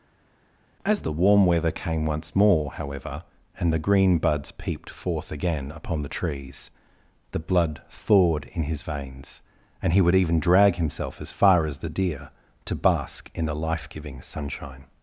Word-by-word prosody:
As 210 0 +2
the - - -3
warm 100 +5 +5
weather 85 -2 +3
came 80 -1 -3
once 80 +1 -3
more, 95 -8 +4
however, 70 -1 -7 0.4
and 85 -2 +1
the 80 - +1
green 95 +1 +4
buds 75 -3 0
peeped - - -7
forth - - -5
again 75 -3 -2
upon 80 -2 -4
the 70 - -6
trees, 70 -5 -4 0.6
the - - -2
blood 80 -2 0
thawed 85 -8 +3
in 80 - -1
his 75 0 -3
veins, 70 -2 -6 0.4
and 80 - +1
he 100 - +6
would 85 0 +4
even 85 -3 +4
drag 90 +3 +5
himself 80 -4 -3
as - - -2
far 90 -5 +5
as 70 -2 -5
the 80 - -5
deer 75 -5 -3 0.3
to - - -2
bask - - +1
in 80 - -1
the 75 -1 -2
life 80 +2 -3
giving 75 -3 -10
sunshine. 70 -2 -6
80 Hz, 170 wpm, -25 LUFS, 75-90 Hz, 0.6 s, he